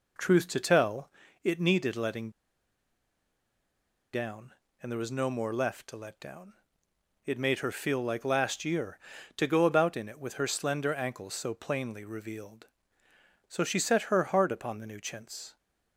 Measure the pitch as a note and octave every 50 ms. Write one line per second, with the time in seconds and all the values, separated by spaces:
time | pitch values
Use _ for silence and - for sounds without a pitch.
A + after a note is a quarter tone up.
0 | _ _ _ - - - F#3 E3+ E3+ - - G3 - - F3+ D#3+ B2 G#2 G#2+ B2+
1 | D3 _ _ - - - _ _ _ F3+ E3+ E3 F3 E3+ F#3+ F#3 - B2 G#2+ A#2
2 | A2+ A2 G#2+ A2+ A2+ A2 - _ _ _ _ _ _ _ _ _ _ _ _ _
3 | _ _ _ _ _ _ _ _ _ _ _ _ _ _ _ _ _ _ _ _
4 | _ _ - A#2+ A#2+ A2 G#2 G#2+ A#2 B2+ - _ _ _ _ _ - A#2+ A#2 A2+
5 | A2+ A2+ C3 C3 C3 C3 B2+ A#2+ A2+ A2 A2+ B2 C3 A#2 - - - - - A2
6 | G#2+ G#2+ - _ - - - E3 F#3 G3 - _ _ _ _ _ _ _ _ _
7 | _ _ _ _ _ - C3+ A#2+ C3+ C3+ C3+ - - B2 - - - D3+ C#3 B2+
8 | B2 A#2+ A#2 A#2 - C3 C3+ C3+ C3 A#2 - - - D3+ E3 E3 A#2+ F#2+ - _
9 | - - - - - - _ - D#3+ C#3 D#3 D#3+ E3+ E3 D3+ D#3 E3 E3+ - A#2+
10 | G#2+ G#2+ A#2 D3+ C#3 B2 - - C#3 C3 - - - C#3+ C#3+ D3 C3+ C#3+ D#3 C#3
11 | B2+ B2+ B2 - G2 F#2+ - - - B2 A2+ _ - - C#3+ C3+ C3 A#2+ G#2+ G#2
12 | G#2 G#2 A2 A2 G#2 A2 A2 A2 G#2 G2+ G#2+ A2+ - _ _ _ _ _ _ _
13 | _ _ _ _ _ _ _ _ _ _ - - F3 - - F#3 - - A#3 G#3+
14 | - - G#3 F#3+ D3+ - - F#3+ G3 D3+ A#2 - - A#2+ G#2+ G#2+ A2 A2 G#2+ G#2
15 | - - - A2 A2+ - - - - - _ _ _ _ _ _ _ _ _